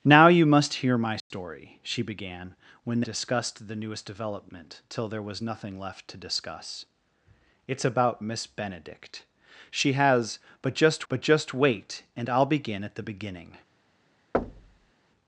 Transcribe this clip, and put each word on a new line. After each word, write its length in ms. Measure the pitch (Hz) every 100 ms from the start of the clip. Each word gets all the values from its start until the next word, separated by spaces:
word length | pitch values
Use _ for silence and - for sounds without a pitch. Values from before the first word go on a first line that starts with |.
"Now 240 | 143 147 165
you 180 | 175 156
must 280 | 147 143
hear 220 | - 131 123
my 180 | 113
story," 640 | 107 _ 101 87 71 - _
she 180 | - -
began, 540 | 107 95 95 90 90 - _ _
when 180 | 120 117
discussed 640 | 113 104 - 120 - - 104
the 80 |
newest 300 | 107 110 107
development 760 | - 104 110 101 92 92 76 - _
till 220 | - 110
there 120 | 110
was 200 | 101 98
nothing 360 | 113 107 107 95
left 300 | 95 - -
to 100 | 98
discuss. 680 | 90 - - 80 - - - _ _ _ _ _ _ _ -
"It's 160 | 131
about 380 | 139 117 123 -
Miss 260 | 107 117 -
Benedict. 760 | - 101 87 78 - - - _ _ _ - -
She 220 | - 143
has 480 | 135 139 127 110 - _ _
but 140 | 135
just 320 | - 156 151 -
but 140 | 127
just 320 | - 156 -
wait, 500 | 131 139 104 - - _ -
and 140 | 120
I'll 160 | 123 139
begin 380 | 151 120 98
at 100 | 101
the 80 | -
beginning. 560 | 107 95 104 90 80 - _ _ _ _ _ _ _ - - - - _ _ _ _ _